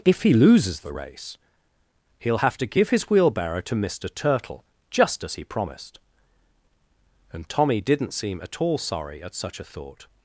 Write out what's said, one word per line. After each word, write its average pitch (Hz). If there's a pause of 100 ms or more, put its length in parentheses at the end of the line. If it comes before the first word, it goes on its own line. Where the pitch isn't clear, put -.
"If -
he 196
loses 120
the -
race, 71 (800)
he'll 117
have 131
to 127
give 196
his -
wheelbarrow 92
to -
Mister 98
Turtle, 127 (280)
just -
as 87
he 87
promised." - (1300)
And 82
Tommy 139
didn't 139
seem 95
at -
all 165
sorry 76
at 90
such -
a 90
thought. 69 (180)